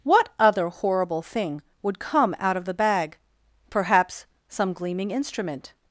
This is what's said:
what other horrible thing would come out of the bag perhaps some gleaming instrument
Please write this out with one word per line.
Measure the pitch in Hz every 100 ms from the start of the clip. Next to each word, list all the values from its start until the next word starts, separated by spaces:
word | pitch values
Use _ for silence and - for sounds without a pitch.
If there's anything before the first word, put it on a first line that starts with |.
what | 269 403 453 -
other | 220 190 170
horrible | - 196 190 175 160
thing | - 233 180 147 _ _
would | 202 196
come | - 311 226 -
out | 190 180
of | 180
the |
bag | 180 214 196 156 - _ _ _ _ _
perhaps | 208 180 190 185 - - _ _
some | - 190
gleaming | 175 180 180 196
instrument | 247 - - 180 139 - _ _